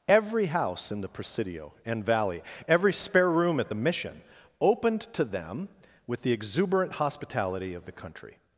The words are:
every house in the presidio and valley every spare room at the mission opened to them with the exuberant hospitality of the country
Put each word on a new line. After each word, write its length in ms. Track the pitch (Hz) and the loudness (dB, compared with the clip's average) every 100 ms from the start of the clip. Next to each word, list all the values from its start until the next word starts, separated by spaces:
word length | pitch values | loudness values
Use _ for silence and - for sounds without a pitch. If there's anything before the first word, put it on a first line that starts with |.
| - | 6
every 400 | 208 214 226 185 | 4 4 -2 0
house 440 | 170 110 90 - | 0 0 -4 -6
in 100 | 104 | -6
the 60 | 95 | -6
presidio 640 | - 101 - 95 82 73 - | -8 -6 -4 -4 -6 -12 -12
and 200 | 113 113 | -6 -4
valley 360 | 101 113 104 85 - - - | 0 2 2 -4 -10 -14 0
every 260 | 170 196 | 4 4
spare 360 | - - 185 180 | 0 2 4 4
room 300 | 165 175 151 | 4 4 2
at 120 | 107 | 0
the 60 | |
mission 460 | 107 139 180 85 78 - - - _ | 0 0 -2 -8 -12 -20 -20 -20 _
opened 520 | 170 233 233 220 - | 4 6 2 0 -6
to 120 | - | -2
them 440 | 127 95 80 120 196 - - _ - | -2 -2 -4 -8 -10 -14 -20 _ -6
with 160 | 120 | -2
the 100 | 131 | 0
exuberant 600 | 117 107 113 190 190 175 | 0 0 0 2 2 0
hospitality 800 | - 147 - - 127 95 92 92 | 0 -2 -2 -4 -2 -2 -2 -4
of 100 | 87 | -8
the 80 | 82 | -12
country 460 | - 85 - - - _ | -14 -16 -14 -18 -20 _